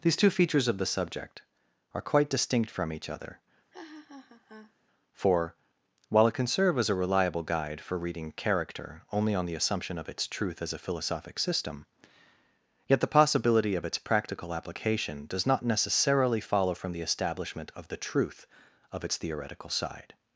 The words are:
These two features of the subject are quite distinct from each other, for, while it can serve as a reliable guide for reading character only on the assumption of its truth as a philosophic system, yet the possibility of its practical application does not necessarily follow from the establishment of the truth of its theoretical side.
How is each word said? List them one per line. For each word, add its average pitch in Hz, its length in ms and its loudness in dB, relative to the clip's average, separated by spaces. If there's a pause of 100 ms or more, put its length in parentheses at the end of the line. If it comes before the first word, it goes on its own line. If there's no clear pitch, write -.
These 165 140 4
two 202 160 6
features 151 360 4
of 104 120 2
the 95 80 0
subject - 560 -4 (500)
are 101 80 -2
quite 147 280 4
distinct 120 420 2
from 82 200 -2
each 78 160 -6
other, - 320 -10 (1700)
for, 87 440 2 (520)
while 110 200 8
it 113 60 0
can 127 120 0
serve 180 320 2
as 110 100 2
a 104 60 2
reliable 92 480 2
guide 78 380 -4
for 90 180 -4
reading 82 340 -6
character 82 800 -4
only 107 240 2
on 90 100 0
the 85 100 -4
assumption 87 440 -4
of 80 100 -8
its - 200 -6
truth 90 340 -4
as 82 100 -4
a 80 60 -6
philosophic 82 600 -6
system, 76 460 -4 (1000)
yet 135 140 6
the - 120 0
possibility 117 640 4
of 85 120 -2
its 82 120 -4
practical 98 560 -2
application 82 720 -4
does 92 220 -4
not 131 180 2
necessarily 123 760 2
follow 92 340 2
from 90 180 -6
the 85 100 -4
establishment 82 720 -4
of 87 140 -14
the - 100 -8
truth - 480 -2 (460)
of 87 140 -6
its 85 120 -4
theoretical 76 540 -8
side. - 440 -6 (220)